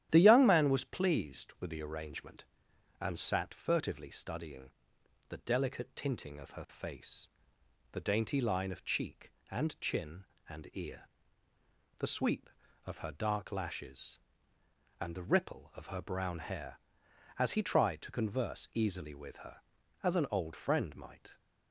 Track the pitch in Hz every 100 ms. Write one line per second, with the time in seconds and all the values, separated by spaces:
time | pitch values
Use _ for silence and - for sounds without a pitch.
0 | _ 165 196 247 247 165 147 135 - -
1 | 185 139 76 67 - - 87 80 76 78
2 | 78 71 82 - - _ _ _ _ _
3 | 92 85 - 95 87 - - 165 104 82
4 | 73 - - 85 80 67 65 _ _ _
5 | _ _ - - - 127 135 - 123 -
6 | 139 117 76 73 69 - 76 - 87 69
7 | - - - _ _ _ _ _ _ 101
8 | 92 104 110 139 117 92 95 90 - -
9 | 113 - - _ - - 156 - - 107
10 | 76 87 - _ - 80 78 98 80 65
11 | - _ _ _ _ _ _ _ _ _
12 | - - 254 156 - _ _ _ - 87
13 | 78 73 107 104 - 98 87 - 67 67
14 | - - _ _ _ _ _ _ _ _
15 | 85 85 90 107 - 67 - - - 95
16 | 95 92 92 85 - 90 69 - _ _
17 | _ - - - 127 214 - 160 107 78
18 | - - 110 120 101 67 - 117 107 87
19 | 76 71 71 - - 60 _ _ _ _
20 | 185 180 143 101 82 - - 151 87 71
21 | 64 - - - _ _ _